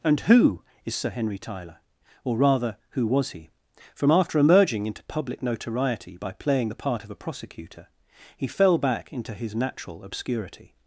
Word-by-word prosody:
And 150 -3 +3
who 220 - +6 0.2
is - - -3
Sir - - -2
Henry 110 -4 -4
Tyler? 90 -5 -11 0.5
or, 120 -3 -2
rather, 125 -5 +3
who 120 -4 -1
was 135 +3 +1
he? 80 -2 -15 0.4
from 145 +1 +3
after 170 -1 +3
emerging 150 - +6
into 110 -1 -7
public 140 -5 -6
notoriety 120 -5 -3
by 95 +1 -7
playing 130 0 0
the 105 - -6
part - - -4
of - - -17
a - - -10
prosecutor, - - -11 0.5
he 135 - -4
fell 190 0 +4
back 130 -1 -2
into 120 -4 -7
his 110 0 -7
natural 110 -7 -5
obscurity. 100 - -7
120 Hz, 170 wpm, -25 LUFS, 105-140 Hz, 0.5 s, who